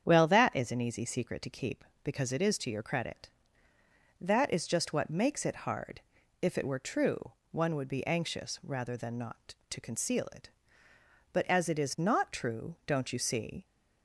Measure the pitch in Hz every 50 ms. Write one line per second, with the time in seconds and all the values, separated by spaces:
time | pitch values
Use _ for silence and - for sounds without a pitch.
0 | _ 180 170 165 160 151 185 220 254 - - 135 123 - 117 123 120 117 110 98
1 | 117 - - 131 113 - - 76 - 123 - - - 107 - _ - - _ _
2 | _ 147 - - 135 117 127 139 190 214 202 - - 131 107 104 - - - 127
3 | 110 - - _ - - _ _ _ _ _ _ _ _ _ _ _ _ _ _
4 | _ _ _ _ - 175 208 233 277 - - 170 - - - 170 - - - 147
5 | - - 151 175 226 285 285 - - 151 - - - 127 110 - - - - -
6 | _ _ _ _ _ _ _ _ - 180 - - - 135 139 131 - - - 294
7 | 294 185 120 - - - - _ _ _ - 143 165 165 160 143 135 135 139 131
8 | - - 165 170 165 - - - - - - - - - 143 127 120 120 123 113
9 | - 117 117 120 120 113 - _ _ - - _ _ _ - - - - 113 -
10 | - - 247 226 - - - - - - _ _ _ _ _ - - - - -
11 | _ _ - _ _ _ - 185 - - 185 180 165 170 160 147 143 135 - -
12 | 165 202 262 370 403 - - - - 123 113 113 135 170 165 _ _ - 147 135
13 | 127 - - 123 - - - 113 107 - - - - _ _ _ _ _ _ _